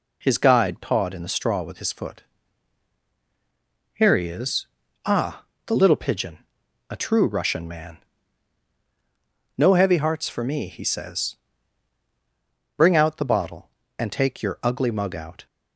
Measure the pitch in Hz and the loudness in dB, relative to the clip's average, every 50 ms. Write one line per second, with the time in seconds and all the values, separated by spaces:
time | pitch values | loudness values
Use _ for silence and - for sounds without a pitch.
0 | _ _ _ _ - 135 131 - - 139 127 120 104 92 87 - - - 131 113 | _ _ _ _ 0 0 0 4 4 6 6 6 4 0 -2 -8 -4 -2 0 0
1 | 98 90 92 85 85 92 - - - 120 101 92 82 85 82 - - - - - | 0 -2 -4 -8 -6 -6 -6 -4 -2 -2 -2 -2 -4 -8 -10 -8 -8 -8 -8 -6
2 | - 78 - - _ _ _ _ _ _ _ _ _ _ _ _ _ _ _ _ | -10 -10 -10 -14 _ _ _ _ _ _ _ _ _ _ _ _ _ _ _ _
3 | _ _ _ _ _ _ _ _ _ _ _ _ _ _ _ _ _ _ _ _ | _ _ _ _ _ _ _ _ _ _ _ _ _ _ _ _ _ _ _ _
4 | 214 208 147 95 87 85 85 95 127 139 - - - _ _ _ _ _ _ _ | 4 4 4 2 0 -4 -6 -6 -6 -4 -6 -6 -8 _ _ _ _ _ _ _
5 | _ 208 208 180 113 85 - - _ _ _ _ _ - 226 233 185 185 151 - | _ 0 0 0 0 -4 -8 -14 _ _ _ _ _ -2 2 4 6 4 4 2
6 | - - 107 92 - 82 80 - _ _ _ _ _ _ _ _ _ _ - - | 0 -4 -4 -4 -6 -10 -12 -18 _ _ _ _ _ _ _ _ _ _ -10 -10
7 | - - 220 226 185 110 104 95 85 - - 87 85 82 85 82 80 87 82 - | -4 0 2 2 2 2 0 -2 -4 -4 -4 -6 -8 -8 -10 -12 -12 -14 -16 -18
8 | _ _ _ _ _ _ _ _ _ _ _ _ _ _ _ _ _ _ _ _ | _ _ _ _ _ _ _ _ _ _ _ _ _ _ _ _ _ _ _ _
9 | _ _ _ _ _ _ _ _ _ _ _ - 143 185 190 175 190 185 185 156 | _ _ _ _ _ _ _ _ _ _ _ 4 4 6 6 6 6 4 4 2
10 | 143 156 160 - - - - - 120 127 151 147 101 90 - - - - - - | 2 -2 -2 -2 -6 -6 -4 -4 -4 -2 -2 -4 -6 -6 -8 -6 -6 -4 -4 -4
11 | 85 92 87 - - - - _ _ _ _ _ _ _ _ _ _ _ _ _ | -8 -8 -8 -8 -8 -8 -10 _ _ _ _ _ _ _ _ _ _ _ _ _
12 | _ _ _ _ _ _ _ _ _ _ _ _ _ _ _ - 151 185 180 156 | _ _ _ _ _ _ _ _ _ _ _ _ _ _ _ 2 4 4 6 4
13 | 156 160 - - 151 127 117 101 87 85 - 82 - _ _ _ _ _ _ - | 2 2 0 -4 0 0 0 0 0 -4 -10 -16 -18 _ _ _ _ _ _ -6
14 | 113 104 - - 135 135 _ - - 101 - _ - 123 123 - 135 120 110 104 | -6 -4 0 0 0 -2 _ -2 -4 -4 -4 _ -2 -2 0 0 -2 -2 0 -2
15 | 101 95 90 85 80 80 - - - _ _ _ _ _ _ | -4 -4 -6 -8 -10 -12 -14 -18 -20 _ _ _ _ _ _